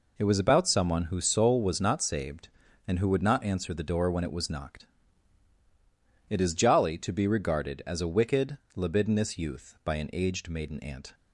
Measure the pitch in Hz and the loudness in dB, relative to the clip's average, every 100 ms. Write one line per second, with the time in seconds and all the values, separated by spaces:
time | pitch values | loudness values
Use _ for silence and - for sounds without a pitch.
0 | _ - 104 101 92 156 180 - 90 82 | _ -2 2 4 4 4 4 0 2 0
1 | 80 90 - - 113 127 98 82 95 151 | -2 -2 -2 2 4 4 0 0 0 0
2 | - 76 67 76 - _ _ _ - 90 | -4 -4 -6 -12 -18 _ _ _ -4 0
3 | 98 95 98 127 107 95 - 82 80 87 | 2 2 2 2 0 -4 -4 -8 -2 0
4 | 90 87 87 85 - 73 67 - - _ | 0 0 -4 -6 -6 -8 -10 -18 -20 _
5 | _ _ _ _ _ _ _ _ _ _ | _ _ _ _ _ _ _ _ _ _
6 | _ _ _ 101 90 80 117 156 90 85 | _ _ _ 0 0 4 6 6 4 -2
7 | - 92 101 110 87 78 71 69 - 87 | -4 0 2 2 0 -2 -2 -8 -6 -4
8 | 87 90 117 135 135 151 _ - - 104 | 0 2 2 0 -2 -6 _ -6 0 0
9 | 107 107 107 - 80 64 - - - 78 | 2 2 0 -4 -6 -6 -14 -10 -4 -4
10 | 76 87 92 92 - 82 76 73 69 67 | -4 -2 -2 -2 -8 -8 -6 -8 -10 -12
11 | - _ _ | -16 _ _